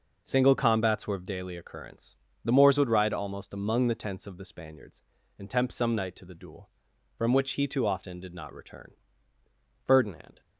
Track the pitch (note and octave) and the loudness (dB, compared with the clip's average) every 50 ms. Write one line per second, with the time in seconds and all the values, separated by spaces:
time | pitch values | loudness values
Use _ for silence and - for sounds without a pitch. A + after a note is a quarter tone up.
0 | _ _ _ _ _ - - C3+ C3 C3+ C3+ - C3 A#2+ A2 A2 A2 A2 A2 - | _ _ _ _ _ 0 2 4 6 6 4 6 4 4 4 4 2 0 0 -2
1 | - - G2+ F#2+ F#2 F#2 G2 F#2 F#2 F#2 F2+ F2 E2 - - D#2 C2+ G#1+ - - | -2 -4 -4 -4 -4 -8 -6 -6 -6 -6 -8 -10 -10 -12 -12 -12 -12 -12 -16 -18
2 | - - - _ _ _ _ _ _ B2 B2 C3+ C#3 C#3+ C3 C#3+ C#3+ A#2+ A2+ G#2+ | -20 -20 -20 _ _ _ _ _ _ 2 6 8 8 8 6 4 2 4 4 2
3 | G#2+ G#2+ G#2 F2 G2+ G2 G2 G2 F#2+ - - G2 G2+ G#2 A2+ B2 B2+ A#2+ A2+ - | 2 2 0 -2 -4 -4 -6 -8 -8 -8 -6 -4 -2 0 2 2 2 2 0 -2
4 | - G#2 F#2+ F#2 - G#2 F#2 F2 F#2+ - - F2+ E2+ D#2+ D#2 D2 B1 - _ - | -4 -6 -6 -6 -10 -12 -12 -12 -14 -12 -12 -12 -12 -12 -14 -14 -16 -18 _ -20
5 | _ _ _ _ _ _ _ - G2+ - - B2+ B2+ B2+ - - B2 A#2 A#2 G#2+ | _ _ _ _ _ _ _ -14 -12 -2 0 0 0 0 0 0 0 0 2 0
6 | F#2+ F#2 - - F#2+ F2 F2+ E2+ F#2+ D#2+ D2+ - G2+ _ _ _ _ _ _ _ | -2 -4 -8 -12 -16 -16 -14 -14 -14 -14 -14 -16 -18 _ _ _ _ _ _ _
7 | _ _ _ _ A#2 A#2 B2+ C3+ C3+ - - - C#3 - - C#3 A#2 G#2 F#2+ F2+ | _ _ _ _ 0 2 4 2 2 0 -2 -2 -2 -2 0 0 0 0 -2 -2
8 | - F#2 F2+ F2+ F#2 F#2 E2+ F2 D#2 C#2+ - C#2+ C2+ - - D2+ - - - _ | -6 -10 -10 -8 -10 -10 -10 -10 -10 -10 -12 -14 -16 -16 -16 -16 -18 -18 -20 _
9 | _ _ _ _ _ _ _ _ _ _ _ _ _ _ _ _ _ - C3+ C3 | _ _ _ _ _ _ _ _ _ _ _ _ _ _ _ _ _ 4 6 6
10 | A#2 G#2 E2+ D2+ - - - - _ _ _ | 6 2 -6 -12 -16 -20 -20 -20 _ _ _